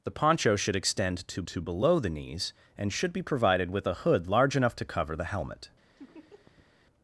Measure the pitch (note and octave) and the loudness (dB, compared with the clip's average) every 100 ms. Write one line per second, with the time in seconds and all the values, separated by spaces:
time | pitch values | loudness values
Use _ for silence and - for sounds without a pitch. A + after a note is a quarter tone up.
0 | - - D3+ D#3+ A#2 G#2 - G2 - - | -8 0 2 4 4 4 2 0 0 0
1 | F#2 F2+ - - F2 F#2 E2 F2 C#3 F3 | -2 -2 -6 -8 -6 -6 -6 0 2 2
2 | G2+ D2+ C2 E2 - _ _ - G#2 - | 0 -6 -8 -8 -8 _ _ -6 -4 -2
3 | F#3 F#3 E3+ C3+ A2 F#2 F2 G2 F#2+ F2 | -4 -4 -4 2 4 4 2 0 -2 -2
4 | E3+ A#2+ E2+ G#2+ C#3 C#3 A#2+ - - F#2+ | 2 2 2 2 4 4 0 0 -6 -4
5 | D2+ D#2 E2+ G2+ C2+ - - _ _ _ | -4 -4 -4 -4 -6 -10 -18 _ _ _
6 | C#4 D#4+ _ G4+ _ _ _ _ _ _ | -20 -20 _ -20 _ _ _ _ _ _